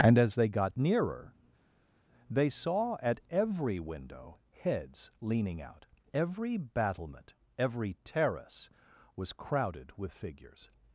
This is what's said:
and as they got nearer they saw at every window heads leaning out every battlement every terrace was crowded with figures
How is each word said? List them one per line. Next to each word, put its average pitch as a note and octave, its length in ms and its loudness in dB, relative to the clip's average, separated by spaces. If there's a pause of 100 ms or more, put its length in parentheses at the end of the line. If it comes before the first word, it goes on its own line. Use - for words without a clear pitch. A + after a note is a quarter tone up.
and A#2 140 10
as A#2+ 160 6
they A#2 140 4
got G2+ 320 0
nearer C#3 560 0 (960)
they C#3 220 2
saw G#3 500 -2
at A#2+ 300 0
every E3+ 500 0
window C#2 580 -10 (120)
heads D#2+ 600 -4 (100)
leaning G#2 420 -2
out - 220 -18 (280)
every G3+ 440 -2
battlement G2 800 -4 (220)
every A#2 360 -2 (100)
terrace - 680 -4 (460)
was F#2 180 -8
crowded G#2+ 640 -4
with G2 140 -6
figures - 580 -16 (260)